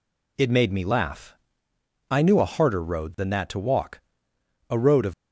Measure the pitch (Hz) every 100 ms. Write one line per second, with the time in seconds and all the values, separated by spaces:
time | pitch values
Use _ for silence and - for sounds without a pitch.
0 | _ _ _ - 135 123 117 98 90 120
1 | 80 76 - _ _ _ _ _ _ _
2 | _ 135 165 196 95 - 156 95 82 82
3 | 78 82 95 101 85 101 107 127 - -
4 | _ _ _ _ _ _ _ 117 131 143
5 | 98 87 _